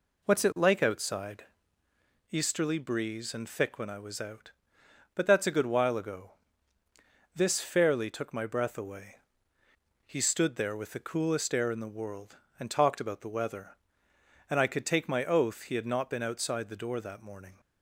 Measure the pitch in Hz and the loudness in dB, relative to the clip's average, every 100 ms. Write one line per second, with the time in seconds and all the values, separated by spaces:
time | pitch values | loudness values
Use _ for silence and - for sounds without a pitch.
0 | _ _ - 202 202 175 175 202 123 104 | _ _ 2 4 4 4 4 6 2 2
1 | - 101 101 107 - _ _ _ _ _ | -4 -4 -8 -12 -20 _ _ _ _ _
2 | _ _ _ 160 151 - 156 160 127 117 | _ _ _ -2 -2 0 -2 -2 -2 -2
3 | 110 110 120 117 113 - 139 - 107 101 | -2 -6 -8 -8 -8 0 0 0 -8 -8
4 | 104 101 107 110 - _ _ _ _ - | -10 -8 -8 -10 -20 _ _ _ _ -20
5 | _ - 180 196 190 151 123 120 123 113 | _ -2 6 6 6 2 2 4 4 0
6 | 101 95 95 _ _ _ _ _ _ _ | -6 -12 -14 _ _ _ _ _ _ _
7 | _ _ _ 156 185 - - 175 165 131 | _ _ _ 0 0 0 2 4 6 4
8 | 110 - 147 113 113 120 120 - 98 98 | -2 -6 -8 -6 -2 0 -2 -4 -10 -12
9 | 101 - _ _ _ _ _ _ _ _ | -16 -20 _ _ _ _ _ _ _ _
10 | _ 143 - - 165 120 104 107 107 123 | _ -2 0 2 2 2 -2 -2 -8 -10
11 | - 160 160 156 - 127 120 113 110 107 | -4 0 2 0 0 0 0 -2 -6 -6
12 | 110 101 101 - _ _ 120 - 147 - | -8 -8 -14 -20 _ _ -4 4 4 2
13 | 110 101 110 113 113 101 95 - _ _ | -6 -6 -6 -4 -4 -6 -14 -20 _ _
14 | _ _ _ _ _ 143 131 143 - 165 | _ _ _ _ _ 2 2 0 0 0
15 | - 131 143 170 117 - - 120 113 123 | 2 -2 2 4 4 0 -4 -4 0 -2
16 | 131 127 117 117 - 117 110 104 117 120 | -2 -4 -4 -4 -4 -4 -6 -8 -6 -6
17 | 107 98 107 98 95 95 _ _ | -6 -14 -14 -16 -16 -20 _ _